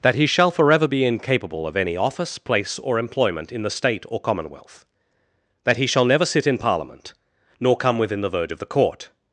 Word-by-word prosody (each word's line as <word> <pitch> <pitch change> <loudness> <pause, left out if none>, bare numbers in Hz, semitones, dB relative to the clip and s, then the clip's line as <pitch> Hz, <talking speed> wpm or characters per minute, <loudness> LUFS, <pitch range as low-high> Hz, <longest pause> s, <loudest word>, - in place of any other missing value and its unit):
That 130 - +4
he 150 +3 +4
shall 180 +4 +5
forever 160 -2 +4
be 135 -2 +1
incapable 110 -9 -2
of 90 - -7
any 90 -3 0
office, 150 - -3
place, 100 -1 -2
or - - -2
employment 115 -9 -2
in 115 -3 -7
the 105 - -2
state - - -1
or - - -5
commonwealth. - - -7 0.8
That 125 -1 +3
he 135 +1 +1
shall 125 0 +3
never 135 +8 +4
sit 150 -3 0
in 135 -4 +3
Parliament, - - -4 0.5
nor 125 -1 +3
come 125 -3 +1
within 105 -2 -2
the 100 - -2
verge 85 -2 -4
of - - -9
the - - -10
court." - - 0
125 Hz, 205 wpm, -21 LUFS, 100-140 Hz, 0.8 s, shall